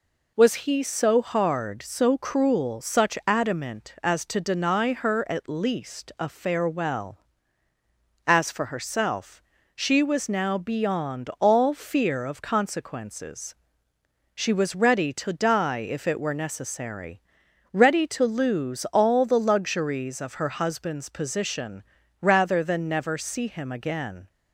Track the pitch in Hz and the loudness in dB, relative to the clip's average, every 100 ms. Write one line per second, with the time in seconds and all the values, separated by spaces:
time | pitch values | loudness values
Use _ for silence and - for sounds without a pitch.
0 | _ _ _ - 226 - - 277 262 - | _ _ _ 6 6 6 -2 -2 -2 0
1 | 220 233 - 220 190 135 110 104 - - | 4 2 2 0 2 0 -4 -8 -12 0
2 | 247 269 - 269 269 220 127 113 - 240 | 2 2 0 2 2 2 0 -6 -2 2
3 | 214 - - 220 226 170 135 110 - - | 2 0 0 0 0 -2 -4 -8 -14 -4
4 | 175 170 - 208 180 180 175 190 240 247 | -2 -2 -2 -4 -2 0 2 2 0 0
5 | 226 220 - 165 - 156 226 180 - - | -2 -2 -2 -6 -4 -4 -2 -4 -8 -16
6 | - - 156 - 185 170 170 165 165 123 | -16 -8 -8 -6 -2 0 0 -2 -2 -2
7 | 98 101 _ _ _ _ _ _ _ _ | -6 -14 _ _ _ _ _ _ _ _
8 | _ _ - 170 160 - 139 131 - 226 | _ _ 4 4 4 -6 -6 -6 -6 -2
9 | 208 101 - - _ _ _ - - 269 | 0 -2 -6 -20 _ _ _ -8 2 2
10 | 294 285 - 196 190 196 180 226 214 185 | 4 0 -2 -2 0 -2 -2 0 0 0
11 | 143 131 123 - 202 226 262 294 - 294 | -2 -6 -8 2 6 6 4 0 -2 0
12 | 208 135 123 147 - 220 202 170 - 131 | 2 0 -4 -8 0 0 0 -6 -8 -10
13 | 107 - 80 78 - - _ _ _ _ | -10 -12 -12 -12 -16 -16 _ _ _ _
14 | _ _ _ - - 196 190 185 240 233 | _ _ _ -4 0 2 0 2 4 4
15 | 147 - - 175 220 220 156 120 104 143 | 0 -2 -6 0 2 4 2 -2 -4 -4
16 | 175 151 151 147 156 - 127 - 120 101 | -2 -2 -2 -2 -6 -6 -10 -8 -8 -8
17 | 87 87 _ _ _ _ _ 185 254 339 | -10 -14 _ _ _ _ _ 6 6 6
18 | 311 - 247 220 262 185 131 127 - 214 | -2 0 0 2 0 2 -2 -6 0 4
19 | 220 247 254 240 220 208 180 180 151 139 | 4 4 4 2 4 2 0 -2 -2 -2
20 | 131 127 135 - 151 - 165 156 175 151 | -6 -8 -10 -4 -4 -2 -4 -2 -8 -8
21 | - - 143 202 196 - 117 98 - _ | -10 -8 -4 -4 -4 -6 -8 -10 -18 _
22 | _ _ 185 190 190 180 160 170 160 160 | _ _ 2 4 4 0 0 -2 0 -2
23 | 156 156 - - 240 - 135 123 156 160 | -2 -6 -6 -6 -6 -6 -8 -6 -6 -6
24 | 123 92 98 _ _ | -6 -10 -18 _ _